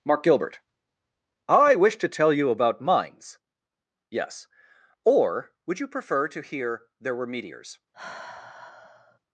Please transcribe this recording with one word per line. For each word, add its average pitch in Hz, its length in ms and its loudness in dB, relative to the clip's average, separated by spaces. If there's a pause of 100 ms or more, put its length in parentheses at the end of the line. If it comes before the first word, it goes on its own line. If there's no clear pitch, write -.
Mark 147 200 0
Gilbert. - 380 2 (840)
I 269 280 6
wish 208 220 2
to 175 100 -4
tell 156 260 2
you 143 160 0
about 117 320 0
mines. 131 560 -2 (720)
Yes. - 380 -8 (580)
Or 123 480 2 (140)
would 185 120 -6
you 285 80 -8
prefer 156 400 -4
to 156 140 -12
hear 123 440 -8 (160)
there 127 160 -6
were 123 100 -6
meteors. 104 540 -14 (1500)